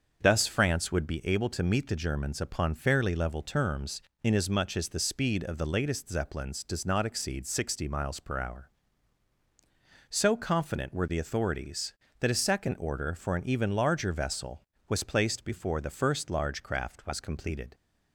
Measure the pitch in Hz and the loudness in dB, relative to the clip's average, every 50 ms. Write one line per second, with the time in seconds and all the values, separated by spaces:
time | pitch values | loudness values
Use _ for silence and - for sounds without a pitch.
0 | _ _ _ _ - 95 110 110 - - - - 107 90 85 82 - - - 90 | _ _ _ _ 6 6 6 6 2 2 4 4 6 6 6 2 0 0 0 0
1 | 78 80 82 76 - 87 95 101 117 117 - - 85 87 101 135 139 - 101 80 | 0 0 -4 -2 0 2 2 2 2 0 0 0 2 4 2 2 2 0 -4 -2
2 | 82 82 73 71 71 71 69 - - - - - 87 80 78 - - 135 135 135 | 0 0 0 0 0 -2 -2 -4 -6 -4 0 0 2 2 0 2 2 2 2 4
3 | 120 98 85 82 82 80 78 78 - - - 147 135 98 73 69 69 69 - - | 2 2 2 2 0 0 0 -4 -8 -2 -2 -2 0 0 -2 -4 -4 -6 -8 -10
4 | - _ _ _ - 117 107 104 92 98 101 98 92 92 - 95 80 - - 85 | -12 _ _ _ 2 4 4 4 4 4 2 2 2 0 -2 -4 -4 -2 -2 -2
5 | - - - - 135 127 107 92 - - 82 78 80 76 85 110 135 147 127 - | -2 -2 0 0 0 2 2 0 0 -2 -2 -2 0 0 2 0 0 0 -4 -6
6 | - - 90 80 67 - - 78 67 67 69 - - - 90 80 - 92 95 101 | -6 -4 -2 -2 -2 -2 -4 -6 -6 -6 -6 -8 -6 -6 -6 -4 0 0 2 2
7 | 104 92 - - - - 65 67 69 - - - 117 - - - 76 71 73 73 | 2 0 -4 -4 -6 -4 -6 -6 -6 -4 -4 -2 -2 -2 -4 -4 -4 -4 -2 -2
8 | 71 69 67 - _ - 69 65 64 62 60 65 67 _ _ _ _ _ _ _ | -2 -4 -6 -8 _ -6 -4 -4 -4 -6 -8 -12 -16 _ _ _ _ _ _ _
9 | _ _ _ _ _ _ _ _ _ _ _ _ _ _ _ _ _ _ - - | _ _ _ _ _ _ _ _ _ _ _ _ _ _ _ _ _ _ -20 -20
10 | - _ - - - 208 226 233 - - 170 170 156 - - 73 65 67 - 90 | -16 _ -2 4 4 4 4 4 2 2 2 2 2 0 -4 -4 -4 -4 0 0
11 | 90 80 85 82 80 - - 113 113 98 78 65 67 71 73 - - - _ _ | 0 2 2 0 0 0 0 0 2 2 0 -2 -4 -8 -6 -6 -6 -8 _ _
12 | _ _ _ _ - 120 120 - - - 190 196 - - - - - 78 71 65 | _ _ _ _ 0 2 2 2 2 2 2 2 0 -4 -4 -2 -2 -4 -2 -2
13 | 69 76 85 - - 98 90 87 - 127 131 120 117 101 101 107 120 147 170 151 | -2 -4 -4 -4 -2 -2 -2 0 0 0 0 2 2 2 2 2 2 2 0 0
14 | - 95 82 78 71 67 - - 69 64 64 - _ _ _ _ _ _ 107 - | 0 -2 0 0 -2 -2 -4 -6 -8 -10 -12 -12 _ _ _ _ _ _ -2 -2
15 | - - - 110 107 110 - - - - - - - 95 80 78 76 76 - - | -2 0 2 2 2 2 0 -4 -6 -8 -8 -4 -2 -2 -2 0 -2 -4 -2 0
16 | 127 135 147 - - - 87 76 73 71 69 - - - 71 65 62 64 - - | 0 0 2 0 -4 -2 -2 0 0 0 -2 -6 -8 -4 -4 -4 -4 -6 -10 -10
17 | - 80 73 - - - 78 71 - 85 80 69 60 64 - _ _ _ _ _ | -10 -8 -8 -6 -6 -6 -8 -6 -4 -6 -6 -6 -8 -12 -14 _ _ _ _ _
18 | _ _ | _ _